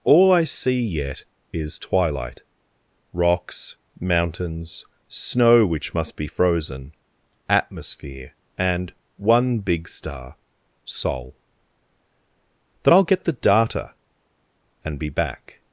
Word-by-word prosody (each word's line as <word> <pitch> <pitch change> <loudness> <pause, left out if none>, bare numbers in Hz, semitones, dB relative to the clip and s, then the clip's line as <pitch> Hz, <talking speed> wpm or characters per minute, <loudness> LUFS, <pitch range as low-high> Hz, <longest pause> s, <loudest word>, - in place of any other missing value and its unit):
All 185 +5 +7
I 175 -2 +5
see, 125 -4 +1
yet, 75 - -4 0.3
is 75 -2 -2
twilight, 75 -9 -2 0.7
rocks, 85 0 0 0.2
mountains, 85 -1 -1 0.2
snow 120 -2 +5
which 80 -5 -3
must - - -3
be 75 - -5
frozen 75 -4 -1 0.6
atmosphere 65 -2 -2 0.2
and 90 -1 -1 0.2
one 120 +3 +3
big 85 -3 -2
star, 65 -2 -7 0.5
Sol. 65 -1 -2 1.5
Then - - +7
I'll 190 +3 +8
get 185 +1 +1
the 170 - +1
data, 115 -3 +1 0.9
and 75 -2 -5
be 75 0 -4
back..." - - -5
85 Hz, 105 wpm, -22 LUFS, 75-115 Hz, 1.5 s, I'll